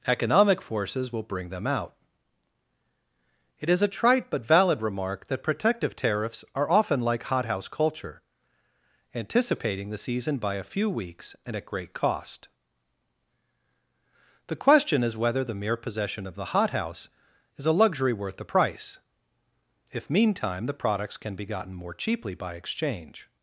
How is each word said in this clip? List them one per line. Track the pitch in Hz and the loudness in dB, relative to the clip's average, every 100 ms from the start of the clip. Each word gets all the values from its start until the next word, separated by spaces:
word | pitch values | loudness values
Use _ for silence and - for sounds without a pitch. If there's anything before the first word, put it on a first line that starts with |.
| - | 0
Economic | 123 113 156 208 185 | 0 4 6 6 4
forces | - 110 95 131 127 | 0 -2 -2 -2 -2
will | 113 | -4
bring | 110 92 90 | -4 -6 -4
them | 90 117 | -4 -2
out. | 131 87 _ _ _ _ _ _ _ _ _ _ _ _ _ _ _ _ _ | -2 -4 _ _ _ _ _ _ _ _ _ _ _ _ _ _ _ _ _
It | 151 | 0
is | 175 | 2
a | 202 | 2
trite | - 233 262 - | 4 4 4 0
but | 139 | -6
valid | 113 165 190 127 | 4 6 6 2
remark | 110 98 95 98 - | 0 -2 -4 -4 -4
that | 135 | -4
protective | - 151 220 233 147 | -2 0 0 0 -4
tariffs | - 117 107 110 - - | -2 0 0 -2 -6 -8
are | 135 139 | -4 4
often | 190 - 135 | 4 4 2
like | 117 117 | 2 0
hothouse | - 131 120 98 - | 0 -2 0 -4 -6
culture, | - 156 151 80 - _ _ _ _ _ _ _ _ _ | 0 0 0 -12 -14 _ _ _ _ _ _ _ _ _
anticipating | 120 107 233 254 170 107 98 101 | -8 2 2 2 -2 -2 -4 -6
the | 107 | -6
season | - 123 135 139 | -4 -2 -2 -2
by | 104 | -2
a | 98 | -2
few | 92 190 214 | -4 -4 -2
weeks | 139 90 - - - | -2 -6 -10 -12 -10
and | - | -8
at | 107 - | -8 -4
great | 95 90 | -6 -6
cost. | - 139 80 - - - _ _ _ _ _ _ _ _ _ _ _ _ _ _ _ _ _ _ _ - | -2 0 0 -6 -14 -18 _ _ _ _ _ _ _ _ _ _ _ _ _ _ _ _ _ _ _ -10
The | |
question | 156 - 294 - 139 | 2 6 6 6 2
is | 120 | 0
whether | 110 117 123 | 2 0 2
the | 127 | -2
mere | 101 104 113 | -2 -2 -2
possession | 123 104 101 - | -2 -4 -4 -4
of | 95 | -8
the | 95 92 | -8 -2
hothouse | 196 220 120 82 85 - _ _ _ _ - | 0 0 -2 -4 -8 -12 _ _ _ _ -4
is | 143 | 0
a | |
luxury | 165 220 139 131 | 4 4 4 0
worth | 107 101 - | 0 -6 -8
the | |
price, | 104 190 127 - - - _ _ _ _ _ _ _ _ _ | 0 2 2 -2 -14 -14 _ _ _ _ _ _ _ _ _
if | 117 - | -8 0
meantime | 165 226 190 101 92 123 | 4 4 2 -2 -2 -4
the | |
products | 139 113 101 104 - | -2 0 0 -4 -6
can | 107 | -8
be | 95 | -6
gotten | 101 98 92 | -6 -6 -6
more | 92 87 | -10 -10
cheaply | 85 - 233 110 | -6 -2 -2 -4
by | 87 90 | -6 -8
exchange. | 87 - - 151 98 78 - - _ | -8 -8 -4 -2 -4 -10 -18 -20 _